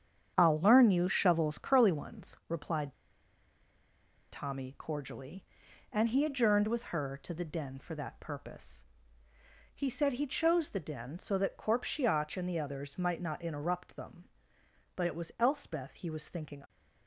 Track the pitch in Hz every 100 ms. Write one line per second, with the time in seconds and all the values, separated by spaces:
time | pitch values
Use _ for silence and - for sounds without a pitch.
0 | _ _ _ - 170 156 185 254 233 180
1 | 180 - 190 165 156 - - 262 220 151
2 | 143 - - - _ 160 - 156 143 _
3 | _ _ _ _ _ _ _ _ _ _
4 | _ _ _ - 143 135 131 135 - 147
5 | 135 123 135 180 _ _ - - _ 214
6 | 226 254 302 262 226 208 208 226 - 170
7 | 139 139 - 165 165 165 139 131 - 151
8 | 123 - - 143 - - - - - -
9 | - - - - - - - - 277 -
10 | 285 247 285 - 330 349 302 202 156 131
11 | 120 170 - 190 190 - - 240 - -
12 | 240 156 151 196 180 170 143 139 139 -
13 | 180 175 175 151 170 147 156 180 - -
14 | 117 - - _ _ _ _ _ _ -
15 | 175 165 170 - 240 294 - 147 131 -
16 | 170 156 - 170 151 143 - _ _ _